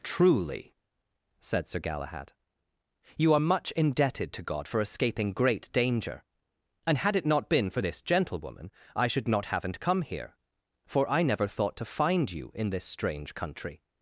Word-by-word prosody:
"Truly," 175 - +3 0.7
said - - 0
Sir - - 0
Galahad, - - -7 0.8
"you 155 0 +6
are 150 - +6
much 170 +5 +2
indebted 145 -4 +1
to - - -5
God 75 -1 -5
for 110 - 0
escaping 105 -1 +1
great 125 +7 +1
danger; 120 -2 0 0.6
and 160 -4 +3
had 200 +5 +1
it 175 -6 +1
not 150 -1 +2
been 95 - +3
for - - -2
this - - -2
gentlewoman, - - -1 0.3
I 125 - +3
should 125 0 -1
not 105 -2 +2
haven't 90 -1 -3
come 180 +1 +1
here; 155 - -8 0.5
for 140 0 +1
I 170 - +3
never 115 -10 +2
thought 100 0 -2
to 115 - -5
find 150 - +1
you 75 -7 -10
in 110 -2 -2
this 95 -1 -1
strange 75 -3 -2
country." - - -8
125 Hz, 165 wpm, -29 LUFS, 100-155 Hz, 0.8 s, you